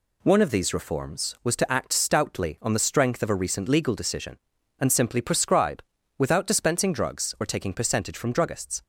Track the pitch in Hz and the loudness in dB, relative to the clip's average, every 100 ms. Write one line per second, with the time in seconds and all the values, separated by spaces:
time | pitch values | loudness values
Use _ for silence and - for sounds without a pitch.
0 | _ _ - 202 190 101 85 87 - 76 | _ _ 4 6 6 2 0 -4 -4 -6
1 | 69 82 - - 120 - - 127 - - | -6 -8 -8 -4 -4 0 0 0 0 -2
2 | - 160 151 - 85 - 113 107 - - | 2 2 0 -2 -4 -4 -2 0 2 2
3 | 127 117 110 98 92 - 98 151 143 95 | 2 0 -2 0 0 -2 2 2 2 -2
4 | - 73 - 64 _ _ _ _ 135 - | -4 -6 -10 -14 _ _ _ _ 0 2
5 | 120 123 - 175 - 175 82 71 _ _ | 2 0 0 -2 2 2 2 -4 _ _
6 | _ _ 135 175 190 208 160 170 196 131 | _ _ 2 2 2 0 0 0 -2 0
7 | 80 64 - - 110 104 98 92 117 120 | -4 -4 -8 -6 -4 -4 -4 -4 -2 -2
8 | - - 117 123 160 80 - - | -4 -6 -2 0 -2 -4 -10 -10